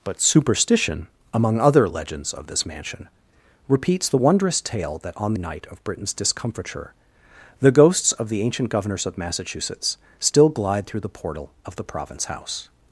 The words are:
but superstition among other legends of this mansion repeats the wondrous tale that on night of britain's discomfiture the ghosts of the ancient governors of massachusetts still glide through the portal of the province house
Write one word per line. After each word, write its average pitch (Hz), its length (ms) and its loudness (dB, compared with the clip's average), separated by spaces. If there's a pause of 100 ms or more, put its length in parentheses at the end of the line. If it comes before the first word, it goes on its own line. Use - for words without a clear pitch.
but 95 160 -6
superstition 113 880 2 (240)
among 113 280 2
other 139 280 6
legends 78 460 -8
of 71 140 -12
this - 180 -4
mansion - 420 -12 (600)
repeats 180 420 0
the 139 80 2
wondrous 170 460 4
tale 78 380 -6
that 87 180 -8
on 107 200 0
night 85 340 -8
of - 140 -18
britain's 98 280 -6
discomfiture - 800 -6 (680)
the 135 120 8
ghosts 151 420 6
of 113 160 -6
the 107 140 -2
ancient 120 260 -2
governors 98 380 -2
of 90 100 -6
massachusetts - 800 -6 (220)
still 151 300 6
glide 101 360 0
through 107 160 -6
the 98 80 -8
portal 76 420 -8 (140)
of - 120 -12
the - 80 -8
province - 400 -8
house - 440 -10 (220)